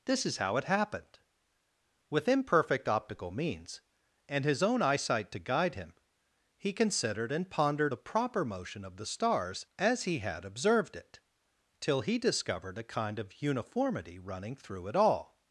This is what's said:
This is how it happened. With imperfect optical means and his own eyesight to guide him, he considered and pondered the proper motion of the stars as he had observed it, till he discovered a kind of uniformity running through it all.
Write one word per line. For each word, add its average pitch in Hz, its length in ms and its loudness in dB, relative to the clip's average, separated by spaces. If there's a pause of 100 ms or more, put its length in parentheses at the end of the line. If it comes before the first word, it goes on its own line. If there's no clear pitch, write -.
This 254 200 2
is 175 120 -2
how 101 200 0
it 139 60 0
happened. 185 560 -2 (880)
With 147 180 2
imperfect 185 600 4
optical 107 440 -2
means 95 500 -6 (460)
and 143 180 0
his 147 180 4
own 233 180 2
eyesight 135 500 2
to - 80 -8
guide 143 360 0
him, 85 180 -12 (640)
he 196 160 -4
considered 117 580 0
and 170 180 -2
pondered 147 440 2
the 131 120 -2
proper 226 460 -2
motion 98 400 -6
of 92 140 -12
the 107 80 -10
stars 107 600 -2 (120)
as 240 260 2
he 165 160 -2
had 87 240 -4
observed 151 520 2
it, - 240 -14 (600)
till 135 220 2
he 226 160 0
discovered 95 600 -2
a 113 60 -10
kind 107 360 -4
of 101 220 -10
uniformity 135 760 -2
running 95 380 -8
through 92 320 -10
it 120 80 -6
all. 175 420 2 (120)